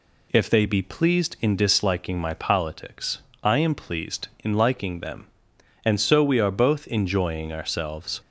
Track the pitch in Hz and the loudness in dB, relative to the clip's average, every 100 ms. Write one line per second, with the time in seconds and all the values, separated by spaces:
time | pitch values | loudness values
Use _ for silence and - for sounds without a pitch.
0 | _ _ _ 117 101 113 104 101 - - | _ _ _ 0 4 2 4 0 -2 -2
1 | 165 175 175 - 110 98 101 - 101 90 | 2 2 -2 -2 -2 2 2 2 0 0
2 | - 90 82 80 - 98 82 - - - | -2 -4 -4 -4 0 0 0 -8 -18 -10
3 | - - - _ 104 123 160 147 - 85 | -8 -8 -14 _ 0 2 0 -2 -4 -6
4 | 82 - - - 110 104 117 127 95 87 | -4 -10 -12 -8 -2 2 2 0 -6 -6
5 | 82 53 - _ _ _ _ _ 113 104 | -8 -10 -16 _ _ _ _ _ 0 0
6 | - 151 143 123 101 98 127 151 - 113 | 4 4 4 2 2 2 2 2 -2 -2
7 | 92 98 87 80 80 78 - - 76 78 | 0 0 0 -2 -6 -6 -6 -6 -6 -8
8 | - - _ | -10 -12 _